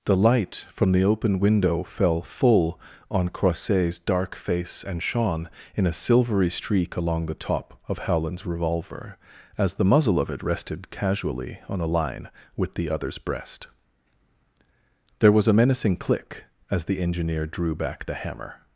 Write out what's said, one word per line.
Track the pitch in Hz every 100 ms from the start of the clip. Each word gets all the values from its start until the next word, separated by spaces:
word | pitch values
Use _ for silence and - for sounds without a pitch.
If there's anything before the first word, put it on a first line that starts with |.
The | -
light | 95 110 123 92 - -
from | - 95
the | 92
open | 95 107 110 95
window | 101 107 92 85
fell | - - 92 82
full | - - 127 107 82 - - - _
on | 101 90
Croisset's | - 95 82 - 95 87 87
dark | - 90 92
face | - - 87 85 -
and | - 85
shone | - 117 113 80 82 - -
in | -
a | 92
silvery | - - 120 120 101 90
streak | - - 101 87
along | - 82 82 80
the |
top | 80 - 78 - - -
of | 98
Howland's | - 85 80 87
revolver | 85 85 82 85 - - - - - - - -
as | 95
the | -
muzzle | 95 135 139 85
of | 71
it | 71
rested | 82 85 - 78 -
casually | - 98 98 82 64 64 90 -
on | 95
a | 82
line | 82 76 55 - - - -
with | 92
the | - 82
other's | 80 71 -
breast. | - 69 - - - _ _ _ _ _ _ _ _ _ _ _ _ _ _ _
There | 107
was | 107 104
a |
menacing | 104 123 131 104 90
click | - 123 - - - _ _
as | 92
the | - 87
engineer | 87 85 82 80
drew | 78 - 85
back | 80 71 - -
the |
hammer. | 73 85 57 53 - _